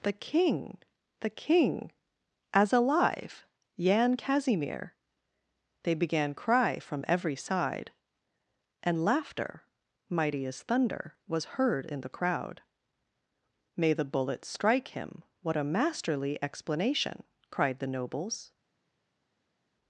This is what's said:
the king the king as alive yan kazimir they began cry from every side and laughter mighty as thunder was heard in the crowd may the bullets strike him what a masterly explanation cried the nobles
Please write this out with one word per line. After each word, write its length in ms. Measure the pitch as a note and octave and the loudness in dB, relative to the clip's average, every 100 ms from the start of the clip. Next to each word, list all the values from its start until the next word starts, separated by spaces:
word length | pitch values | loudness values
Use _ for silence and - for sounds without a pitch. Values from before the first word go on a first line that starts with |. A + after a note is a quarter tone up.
the 100 | D#4 | -2
king 640 | D4+ - D#4 F4+ D#3 F2 - _ _ _ _ | -4 0 4 4 2 -2 -12 _ _ _ _
the 100 | A3 | -6
king 600 | - - F4 A#3 D3 - _ _ _ _ _ _ | -6 4 6 6 2 -6 _ _ _ _ _ _
as 200 | F#3+ G#3 | 4 6
alive 720 | B3 B3 D#4 G3+ - - - _ _ _ | 4 4 4 2 0 -10 -16 _ _ _
yan 420 | - F3+ G#3 B3 B3+ | 0 4 4 4 2
kazimir 800 | - C#4 C#4 G3 C#3+ - - _ _ _ _ _ _ _ _ _ | 0 0 2 0 0 -6 -8 _ _ _ _ _ _ _ _ _
they 100 | - | -2
began 400 | D#3+ E3 D#3+ D3 | 0 2 2 0
cry 460 | C#3+ - B3 G3 - | -2 2 4 4 -2
from 260 | - C#3+ - | -4 -6 0
every 280 | F3 F3 | 0 0
side 560 | C3+ - F#3+ C#3 G#1 - _ _ _ _ _ _ _ _ _ | -4 -2 0 0 -2 -8 _ _ _ _ _ _ _ _ _
and 220 | F3 E3+ | 0 2
laughter 580 | E3+ D4 - - - - _ _ _ _ _ | 2 0 -2 -6 -6 -8 _ _ _ _ _
mighty 360 | E3+ D3+ C#3+ | 0 0 0
as 180 | C3 C3 | -4 -8
thunder 540 | - B3 B3 - - _ - | -2 2 2 0 -8 _ -4
was 180 | D#3+ - | -4 -4
heard 300 | - C4 C#3 | 0 2 2
in 160 | - C#3+ | -2 -8
the 80 | - | -8
crowd 520 | - F3+ D#3+ - - _ _ _ _ _ _ _ _ _ _ _ | -4 -2 -2 -6 -12 _ _ _ _ _ _ _ _ _ _ _
may 180 | - D#3+ | 0 2
the 120 | D#3 | 2
bullets 420 | C#3 C#3 C3 - - | 0 -2 -2 -4 -8
strike 420 | - G3+ B3+ C4 | -2 0 0 -2
him 340 | C#3 D#2+ - - _ | -10 -10 -12 -20 _
what 160 | E3+ D#3+ | -4 -2
a 60 | |
masterly 760 | C#3+ F3+ A#3+ G#3+ - C#3+ C#3 C#3+ | 0 0 -2 -2 -4 -2 -2 -4
explanation 800 | C#3+ - - D3+ A3 C#4+ - - - _ _ | -6 -8 -4 -2 0 0 -4 -6 -16 _ _
cried 300 | - C#3+ C3 | 0 0 0
the 80 | C3+ | -4
nobles 640 | C3 B2 C3+ G3+ - - _ _ _ _ _ _ _ _ _ _ _ _ _ | -4 -4 -6 -6 -10 -14 _ _ _ _ _ _ _ _ _ _ _ _ _